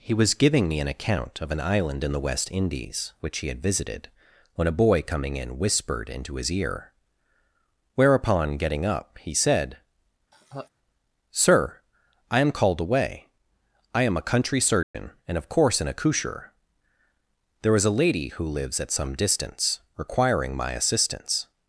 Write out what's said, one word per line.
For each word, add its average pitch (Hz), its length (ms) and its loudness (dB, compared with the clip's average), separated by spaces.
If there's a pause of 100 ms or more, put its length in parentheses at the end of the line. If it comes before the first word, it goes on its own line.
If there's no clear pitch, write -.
He 113 120 0
was 107 180 4
giving 139 340 4
me 78 120 0
an 71 80 -2
account 69 540 -4
of 76 100 -6
an 78 80 -2
island 76 440 0
in 71 80 0
the 71 80 -2
West 67 320 -4
Indies, 85 680 -4
which - 180 -6
he 76 120 -6
had 64 120 -8
visited, 87 480 -4 (460)
when 82 120 2
a 80 100 0
boy 85 260 4
coming 69 320 -4
in 64 240 -8
whispered 71 500 -2
into 65 280 -10
his 62 120 -4
ear; 82 420 -4 (1000)
whereupon, 107 640 4
getting 76 260 -2
up - 360 -4
he - 160 -10
said: 78 420 2 (1500)
"Sir, - 500 2 (500)
I 120 100 2
am 143 100 4
called 90 300 2
away. 95 480 -2 (680)
I 120 80 2
am 107 120 2
a 80 140 -4
country 127 320 0
surgeon, - 520 -2 (140)
and 85 120 -2
of - 100 -8
course 151 320 4
an 71 80 -2
accoucheur. - 640 -4 (1120)
There 110 120 4
is 101 120 4
a 104 120 2
lady 90 300 2
who - 160 -6
lives 71 340 -4
at 71 120 -6
some 67 240 -4
distance, - 680 -2 (180)
requiring 82 580 0
my 62 160 -4
assistance. - 720 -2 (220)